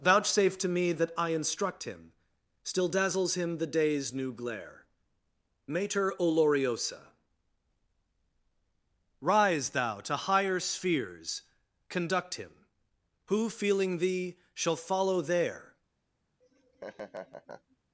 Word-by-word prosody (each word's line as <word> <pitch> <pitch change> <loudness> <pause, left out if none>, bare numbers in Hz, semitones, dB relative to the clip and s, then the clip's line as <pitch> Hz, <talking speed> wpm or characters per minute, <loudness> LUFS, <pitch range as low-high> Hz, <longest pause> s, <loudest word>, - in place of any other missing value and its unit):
Vouchsafe 195 0 +5
to 190 0 0
me 175 -1 +1
that 165 0 0
I 170 0 0
instruct 160 +4 -1
him! 80 -3 -12 0.5
Still 185 -1 0
dazzles 190 0 +1
him 170 -2 -3
the 165 - -1
Day's 150 -4 +1
new 130 -1 -4
glare. 120 -1 -9 0.8
MATER 195 +5 0
OLORIOSA. 150 -8 +2 2.2
Rise, 180 - +4
thou, 120 -6 -1
to 145 - -3
higher 195 +2 +2
spheres! 90 - -2 0.5
Conduct 180 0 -1
him. - - -13 0.7
Who, 220 +3 0
feeling 195 -3 +1
thee, 180 0 -2 0.2
shall 165 -2 0
follow 190 +1 0
there! 175 +1 -2
175 Hz, 95 wpm, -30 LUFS, 150-190 Hz, 2.2 s, Vouchsafe